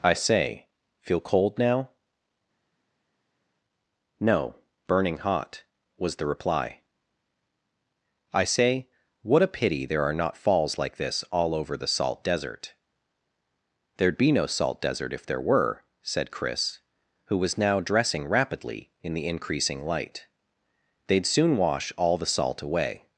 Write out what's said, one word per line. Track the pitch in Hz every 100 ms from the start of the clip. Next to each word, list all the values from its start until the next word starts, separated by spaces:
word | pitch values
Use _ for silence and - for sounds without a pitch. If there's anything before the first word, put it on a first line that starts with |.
"I | 87
say, | 87 - 107 65 - _ _ _ _
feel | - 87
cold | - 95 101 107
now?" | 120 123 131 _ _ _ _ _ _ _ _ _ _ _ _ _ _ _ _ _ _ _ _ _ _ _
"No; | 107 92 62 - _ _ -
burning | 90 95 78
hot," | 98 90 - - _ _ _ _
was | 90 -
the | 73
reply. | 71 90 78 60 - _ _ _ _ _ _ _ _ _ _ _ _ _ _ _
"I | 98
say, | 92 - 123 131 127 _ _ _
what | 104 147
a | 190
pity | - 107 73 67
there | 78
are | 73
not | 78 82 -
falls | - 90 76 -
like | 67 -
this | 67 - -
all | 87 85
over | 80 73 71
the | 67
salt | - 67 64
desert." | - 87 67 52 - _ _ _ _ _ _ _ _ _ _ _ _ -
"There'd | 92 82
be | 135
no | 127
salt | 73 - 69 -
desert | 67 65 65
if | 67
there | - 65
were," | 73 127 62 53 _ _
said | - - 71
Chris, | - 62 62 - - _ _ _ _
who | _ 98
was | 90 104
now | 104 98
dressing | 87 107 120 76 71
rapidly | 110 135 - - 55 - _
in | 90
the | 80 80
increasing | 82 - 73 - 69
light. | 76 82 55 - - _ _ _ _ _ _ _ -
"They'd | 95 90
soon | - 165 123
wash | 85 69 - -
all | 87 85
the | 80
salt | - 65 -
away. | 73 85 65 50 _